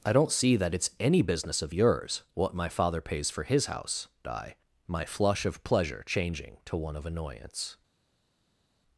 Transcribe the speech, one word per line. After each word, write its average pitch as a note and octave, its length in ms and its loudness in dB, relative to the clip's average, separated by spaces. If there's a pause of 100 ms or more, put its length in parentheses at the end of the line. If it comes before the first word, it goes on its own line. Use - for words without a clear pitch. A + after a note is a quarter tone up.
"I G#2+ 100 2
don't D3 180 6
see B2+ 240 4
that F2+ 180 2
it's - 260 -2
any D#3+ 220 4
business E2 400 0
of D#2+ 140 -6
yours F#2+ 500 2 (120)
what F#2 200 0
my E2+ 140 -2
father E2+ 320 0
pays D#2 300 -4
for D#2+ 120 -8
his C3 240 0
house!" - 400 -8 (200)
I, A1+ 300 -8 (300)
my D#2+ 180 -4
flush G2+ 400 2
of F#2 180 -2
pleasure D#2+ 420 0
changing D2+ 520 -4 (100)
to F2+ 100 -4
one D#2 180 -4
of D2 120 -8
annoyance. D#2 720 -8 (1200)